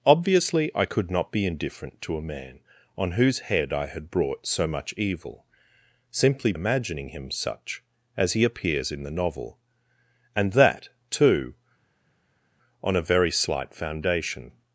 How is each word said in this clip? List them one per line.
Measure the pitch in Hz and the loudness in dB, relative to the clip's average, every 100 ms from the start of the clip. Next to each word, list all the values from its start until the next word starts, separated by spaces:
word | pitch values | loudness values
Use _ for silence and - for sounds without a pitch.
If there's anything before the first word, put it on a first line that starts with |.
Obviously | - 156 175 185 - 165 151 | 6 6 6 2 2 0 0
I | - | 0
could | 98 - 87 | 0 0 0
not | 90 - | -2 0
be | 107 | -2
indifferent | 98 78 73 - 67 _ | -2 -2 -6 -8 -14 _
to | - 80 | -6 -6
a | |
man | 80 71 65 64 _ _ _ - | -4 -10 -12 -18 _ _ _ -4
on | 92 | -2
whose | 87 131 127 | 2 2 2
head | - 95 69 | 0 0 0
I | 71 73 | -2 -4
had | - 80 | -8 -4
brought | 92 71 67 - | 0 0 -2 -6
so | - 80 | -2 -2
much | 73 - - | -2 -8 -4
evil | 104 87 - 57 _ _ _ _ _ _ _ | -4 -4 -8 -16 _ _ _ _ _ _ _
simply | - 135 139 113 | 2 2 2 -2
imagining | 87 101 131 113 76 67 | 0 -2 -2 -2 -8 -8
him | 73 65 | -10 -10
such | - - 50 - - _ _ _ - | -8 -8 -8 -12 -14 _ _ _ -2
as | 92 | 0
he | 110 | 2
appears | 117 - 90 73 64 | 2 2 -2 -2 -2
in | 71 | -8
the | 71 | -6
novel | 82 87 69 57 - _ _ _ _ _ _ _ | -2 -2 -4 -12 -14 _ _ _ _ _ _ _
and | 107 101 | -2 2
that, | 110 123 65 - _ _ | 6 6 4 -14 _ _
too, | - 143 82 64 - _ _ _ _ _ _ _ _ _ _ _ _ | 4 4 4 -2 -12 _ _ _ _ _ _ _ _ _ _ _ _
on | - 92 | 0 0
a | |
very | 80 90 87 | 2 4 4
slight | - - 71 67 | 0 -2 -4 -6
foundation. | - 78 78 90 87 - - 60 _ _ | -8 -6 -4 -2 -2 -4 -10 -16 _ _